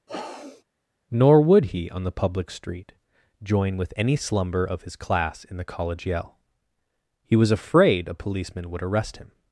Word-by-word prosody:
Nor 140 +6 +8
would 190 +7 +6
he, 85 -1 -7
on 90 0 -8
the 90 - -4
public 90 -2 -4
street, 90 +3 -12 0.5
join 100 -2 -1
with 90 -1 -6
any 120 +7 0
slumber 95 -8 -2
of - - -7
his - - -14
class - - -3
in 90 - -15
the 90 - -8
college 85 0 -8
yell. 85 -3 -6 0.9
He 115 - +2
was 110 -1 +4
afraid 90 -3 +4
a 85 - -8
policeman 90 0 -8
would 90 +1 -9
arrest 105 +4 -3
him. - - -22
95 Hz, 165 wpm, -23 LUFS, 90-105 Hz, 0.9 s, Nor